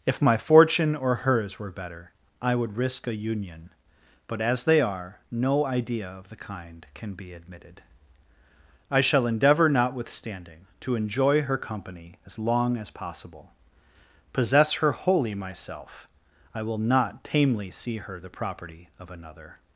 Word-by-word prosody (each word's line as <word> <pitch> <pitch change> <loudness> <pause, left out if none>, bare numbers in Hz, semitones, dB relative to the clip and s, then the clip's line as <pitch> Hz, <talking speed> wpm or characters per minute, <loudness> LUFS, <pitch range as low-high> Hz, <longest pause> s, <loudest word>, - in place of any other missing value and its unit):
If - - -1
my 115 - +5
fortune 160 +4 +6
or 130 -4 0
hers 120 -6 -1
were 105 -2 -8
better, 90 -2 -12 0.3
I 125 0 +1
would 115 -3 -3
risk 130 0 -3
a 115 - -3
union; 100 -6 -7 0.6
but 115 -1 -6
as 120 +2 0
they 160 +1 +5
are, 95 -5 -5
no 135 +5 +1
idea 120 -5 -3
of 95 +1 -15
the 110 - -14
kind 85 -6 -14
can 105 -3 -9
be 90 -1 -14
admitted. 85 0 -19 1.1
I 135 -1 +4
shall 135 -2 +3
endeavor, 145 +8 +5
notwithstanding, 115 - -3 0.2
to 125 - -2
enjoy 135 +7 +1
her 135 -1 -1
company 90 -7 -11
as - - -14
long 120 +2 0
as 105 -5 -10
possible. - - -13 0.8
possess 140 +5 +4
her 150 -2 +2
wholly 140 - 0
myself, 95 -2 -10 0.5
I 110 - -5
will 110 0 -4
not 120 0 +1
tamely 130 -10 +1
see 115 +5 -6
her 100 -3 -11
the 95 +1 -15
property 85 -1 -10
of 90 0 -16
another. 80 -3 -17
110 Hz, 150 wpm, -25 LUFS, 95-130 Hz, 1.1 s, fortune